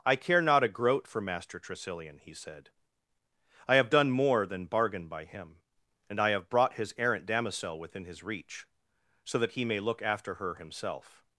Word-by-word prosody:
"I 130 - +6
care 175 +7 +4
not 145 -4 +6
a - - +5
groat 120 +3 +1
for 110 - -5
Master 90 -3 -7
Tressilian," 80 -4 -11
he - - -21
said; - - -15 1.0
"I 130 - +6
have 130 -4 +6
done 145 -2 +6
more 130 -5 +3
than 95 -2 -9
bargain 105 -4 -1
by 80 0 -11
him, 85 -3 -16 0.5
and 105 +1 -7
I 105 0 +4
have 100 -4 -2
brought 125 +1 +3
his 105 -2 -6
errant 120 0 0
damosel 110 -8 -3
within 90 +3 -12
his 90 -1 -15
reach, 100 -4 -9 0.6
so - - -2
that 115 - -1
he 125 -2 -2
may 110 -3 -1
look 115 +3 -3
after 105 -1 -3
her - - -6
himself. - - -11
105 Hz, 190 wpm, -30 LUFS, 90-125 Hz, 1.0 s, I